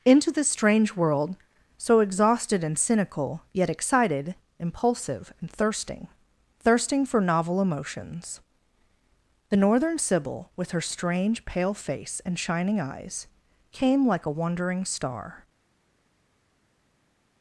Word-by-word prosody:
Into 285 +6 +7
this 300 -3 +2
strange 215 0 +4
world, 155 0 +1 0.4
so 230 -1 +5
exhausted 210 -1 +3
and 155 -1 -2
cynical, 165 - 0
yet 180 -2 +1
excited, 180 - +1 0.2
impulsive, 235 +8 -3
and 170 - -10
thirsting 215 0 -3 0.5
thirsting 240 +4 +3
for 255 -3 +1
novel 175 0 +1
emotions, 170 0 -5 1.1
the 205 - +3
Northern 245 +12 +4
Sybil, 180 - -1
with 180 -1 -6
her 165 -2 -2
strange, 185 +8 -2
pale 185 +2 -2
face - - -7
and 180 -3 -5
shining 180 +5 -1
eyes, 170 +5 -8 0.5
came 265 0 +3
like 180 -8 +1
a 150 -1 -3
wandering 180 +2 -2
star. - - -6
190 Hz, 115 wpm, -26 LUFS, 170-230 Hz, 1.1 s, Into